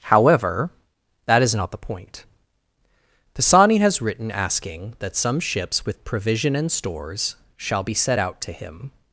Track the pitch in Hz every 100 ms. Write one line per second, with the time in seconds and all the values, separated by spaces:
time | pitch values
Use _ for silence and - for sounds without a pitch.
0 | - 110 123 151 92 90 160 _ _ _
1 | _ _ - 117 127 110 90 - - 95
2 | - - - _ _ _ _ _ _ _
3 | _ _ _ - - 180 208 214 208 -
4 | 110 101 110 101 92 - 95 82 104 -
5 | 98 - 120 143 - 101 90 - - -
6 | - 110 107 110 147 139 160 - 98 80
7 | 73 95 - - _ _ - 101 95 110
8 | - 120 92 - - 101 90 82 131 _
9 | _